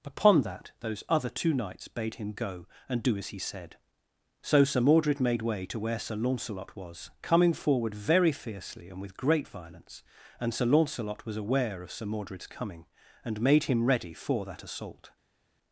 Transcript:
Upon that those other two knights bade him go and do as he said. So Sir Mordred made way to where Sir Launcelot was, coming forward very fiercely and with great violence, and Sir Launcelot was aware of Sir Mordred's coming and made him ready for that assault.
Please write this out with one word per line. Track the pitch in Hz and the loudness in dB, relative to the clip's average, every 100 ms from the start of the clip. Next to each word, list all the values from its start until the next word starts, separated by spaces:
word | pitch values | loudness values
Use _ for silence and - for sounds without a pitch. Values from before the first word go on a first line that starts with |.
Upon | - - 208 180 | -12 4 6 6
that | 104 90 - _ | 4 -6 -14 _
those | 113 107 - | -6 -6 0
other | 160 120 | 0 0
two | - 170 | -2 0
knights | 139 98 95 - | 0 -2 -8 -10
bade | - 110 | -6 -6
him | - 107 | -4 -8
go | 104 104 90 85 - - | -4 -6 -6 -14 -20 -6
and | 123 | 0
do | 123 101 | 0 0
as | - | -4
he | 98 | -10
said. | - 98 85 - _ _ _ _ _ _ | -10 -10 -12 -18 _ _ _ _ _ _
So | - 143 | 4 6
Sir | 139 127 | 6 6
Mordred | 127 160 151 139 | 6 6 4 2
made | 127 120 | 2 2
way | 113 104 92 | 0 -2 -4
to | 113 | -4
where | 110 113 | -2 -4
Sir | - 107 | -4 -2
Launcelot | 123 123 - 98 95 - | 0 -2 -4 -8 -10 -10
was, | 90 85 - _ | -12 -12 -18 _
coming | - 170 175 | 2 6 6
forward | 147 - 131 113 | 4 2 2 0
very | 104 104 180 175 | -4 2 4 4
fiercely | 139 - 98 - 90 87 | 0 -8 -10 -12 -14 -12
and | 92 | -10
with | 98 - | -10 -2
great | 131 160 - | 0 0 -2
violence, | 98 85 90 - - _ - - - | -12 -14 -18 -18 -20 _ -20 -20 -6
and | 117 | -4
Sir | - 120 | 0 4
Launcelot | 147 147 - 104 104 | 4 4 -2 -6 -6
was | 113 107 | -6 -6
aware | 104 135 120 92 | 0 0 0 -6
of | 87 | -10
Sir | - 104 | -8 -6
Mordred's | 107 95 95 - | -4 -6 -10 -12
coming | - 113 82 - _ _ _ | -8 -8 -8 -16 _ _ _
and | 123 107 | -6 0
made | 120 151 | 4 4
him | - 120 | 4 2
ready | 120 127 90 | 2 0 -2
for | 82 - 123 | -10 -4 -4
that | 95 85 | -4 -10
assault. | - - 95 - - _ _ _ _ _ _ | -12 -10 -12 -12 -20 _ _ _ _ _ _